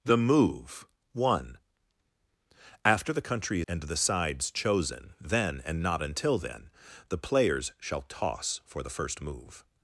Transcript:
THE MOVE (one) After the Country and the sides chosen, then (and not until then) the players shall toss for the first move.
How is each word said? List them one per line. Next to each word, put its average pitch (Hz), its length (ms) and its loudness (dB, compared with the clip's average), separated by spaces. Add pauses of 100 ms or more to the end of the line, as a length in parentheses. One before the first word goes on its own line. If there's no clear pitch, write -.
THE 117 140 6
MOVE 120 680 4 (260)
(one) 101 460 0 (1200)
After 107 300 4
the 151 80 0
Country 104 460 -2
and 82 160 -4
the 76 120 -4
sides 80 540 0
chosen, 85 720 -2
then 80 440 -2
(and 82 180 -2
not 85 180 0
until 95 380 0
then) 58 320 -10 (380)
the 90 80 -2
players 80 600 2
shall - 240 -6
toss - 640 -6
for - 160 -8
the 69 80 -10
first - 320 -6
move. 64 420 -14 (200)